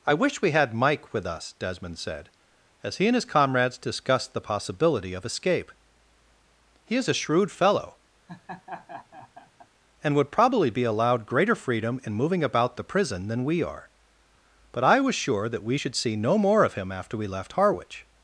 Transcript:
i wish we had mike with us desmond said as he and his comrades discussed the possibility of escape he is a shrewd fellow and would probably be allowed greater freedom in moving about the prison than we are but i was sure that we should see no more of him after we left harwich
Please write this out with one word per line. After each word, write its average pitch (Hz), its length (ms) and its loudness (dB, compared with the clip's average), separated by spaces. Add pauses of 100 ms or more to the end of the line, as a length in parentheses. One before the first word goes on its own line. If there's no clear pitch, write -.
i 147 120 4
wish 247 260 0
we 190 80 2
had 143 240 4
mike 135 400 0
with 92 140 -4
us 82 260 -8
desmond 92 460 -8
said 78 320 -10 (500)
as 107 160 -6
he 180 80 0
and 240 80 2
his 247 120 0
comrades 131 520 2
discussed - 560 -2
the 107 80 -6
possibility 101 720 0
of 92 120 -10
escape 143 460 -2 (1120)
he - 120 -4
is 254 120 0
a 147 60 0
shrewd 165 380 0
fellow - 480 0 (2000)
and 143 140 0
would 143 140 2
probably 220 400 4
be 123 140 -2
allowed 117 420 0
greater 185 280 2
freedom 120 500 -2
in 107 100 -6
moving 160 280 0
about 123 340 0
the 104 80 -8
prison 101 420 -4
than 117 180 -4
we 160 180 -2
are - 280 -8 (840)
but 120 100 -2
i 208 180 6
was 262 140 0
sure 107 360 0
that 107 120 -6
we 120 140 -2
should 139 220 -4
see 110 200 -2
no 127 220 2
more 202 260 4
of 104 120 0
him 95 160 -4
after 92 260 -8
we 107 80 -4
left 95 280 -8
harwich - 520 0 (180)